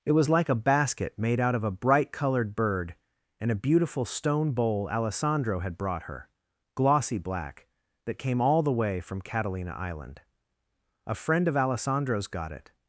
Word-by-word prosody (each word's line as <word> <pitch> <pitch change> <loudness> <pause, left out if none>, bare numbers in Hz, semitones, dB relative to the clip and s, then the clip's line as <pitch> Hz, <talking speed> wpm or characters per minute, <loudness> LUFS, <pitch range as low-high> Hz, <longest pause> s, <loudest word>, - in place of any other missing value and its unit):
It 150 - +3
was 155 -1 +5
like 165 -1 +4
a 135 - +4
basket 135 +4 +1
made 115 +3 0
out 125 0 +3
of 115 - -2
a 110 - 0
bright 135 +9 +3
colored 125 -8 -1
bird. 95 -6 -1 0.5
And 115 - -1
a 115 - +2
beautiful 145 +3 +2
stone 150 +6 0
bowl 110 -5 0
Alessandro 115 - -1
had 90 -2 -6
brought 90 -3 -4
her, - - -12 0.5
glossy 135 -3 +3
black, 85 -5 -7 0.4
that - - -6
came 125 -2 -1
all 150 +6 +5
the 145 -3 +1
way 105 -6 0
from 95 +1 -8
Catalina 95 -4 -4
Island; 80 -8 -9 0.9
a - - -3
friend 165 +2 +1
of 155 - +1
Alessandro's 130 -4 0
got 80 -1 -7
it. - - -15
115 Hz, 170 wpm, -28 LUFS, 95-140 Hz, 0.9 s, was